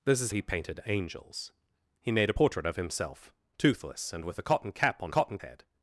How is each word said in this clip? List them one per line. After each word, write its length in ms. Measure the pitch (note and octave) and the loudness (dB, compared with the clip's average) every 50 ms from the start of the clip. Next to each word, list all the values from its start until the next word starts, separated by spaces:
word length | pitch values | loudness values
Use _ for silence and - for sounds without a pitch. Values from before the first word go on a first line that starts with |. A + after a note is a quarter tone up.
| _ | _
This 180 | C#3 C3+ A#2+ | 4 2 4
is 100 | B2+ A2 | 2 -2
he 120 | G#2 G#2 | -2 -2
painted 380 | - - G2 F2 D#2 - E2+ - - | -2 -2 -4 -4 -4 -6 -10 -8 -2
angels: 640 | A2 G#2 G2+ F2+ D#2+ - - - - - - - - _ _ _ _ _ _ _ _ _ _ | 0 0 0 0 -4 -8 -12 -16 -12 -12 -12 -12 -12 _ _ _ _ _ _ _ _ _ _
He 120 | _ A#2+ | _ 2
made 180 | A2+ A2 G#2 G2+ | 4 4 4 4
a 40 | |
portrait 340 | G#2+ - D#3 C3+ - - D2+ | 6 4 4 4 4 0 -2
of 100 | E2+ D#2+ | -2 -2
himself, 580 | - F2+ E2+ - - D#2+ - C2+ - - - _ _ _ _ _ | -2 -4 -4 -4 -4 -6 -6 -6 -14 -20 -20 _ _ _ _ _
toothless 540 | - - D3+ A2+ - - D2 - - - - | 2 4 4 4 2 -6 -12 -10 -8 -10 -8
and 140 | - E2+ E2 | -8 -6 -6
with 120 | E2+ E2+ | -6 -8
a 60 | - - | -6 0
cotton 280 | - D#3 - - G#2 | 0 0 2 0 -6
cap 300 | - - - C3+ - - | -2 0 0 0 0 -2
on 120 | F#2 D#2+ | -8 0
cotton 280 | - D#3 - - G#2+ F#2+ | 0 0 0 0 -4 -10
head. 240 | - B2+ - - - _ _ _ | -10 -14 -16 -20 -20 _ _ _